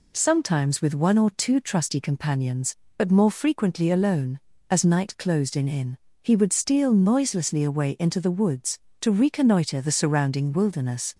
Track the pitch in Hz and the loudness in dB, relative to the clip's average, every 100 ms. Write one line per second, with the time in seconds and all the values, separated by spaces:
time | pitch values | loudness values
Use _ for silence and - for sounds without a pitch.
0 | _ - - 330 - 156 139 139 151 143 | _ -4 0 0 0 0 0 0 -2 0
1 | 170 214 214 - - 262 - 180 - 143 | 2 4 2 0 0 0 0 -4 -2 -4
2 | - 139 147 135 127 127 127 - - - | -4 -4 -2 -2 -2 -4 -6 -10 -20 -6
3 | 196 190 214 - 294 294 196 170 165 180 | 2 4 4 2 -2 0 -2 0 0 2
4 | 202 165 127 135 _ - _ 180 175 170 | 2 0 -2 -8 _ -20 _ 2 2 2
5 | 190 - 180 160 135 143 139 143 127 131 | -2 -6 -2 -2 -2 -2 -4 -4 -8 -10
6 | - _ - 214 196 - - 277 269 208 | -18 _ 0 2 2 0 0 0 4 4
7 | 190 254 269 185 147 151 147 147 139 135 | 4 2 0 -4 -2 -2 0 0 -2 -2
8 | 170 185 180 180 214 131 - - - _ | -2 0 -2 0 -2 -2 -6 -10 -14 _
9 | 233 202 285 - 254 190 156 139 143 - | 0 2 0 2 4 4 2 -4 -2 0
10 | 156 147 139 139 143 151 208 156 127 123 | 0 2 0 0 -2 0 -2 -2 -4 -4
11 | - | -8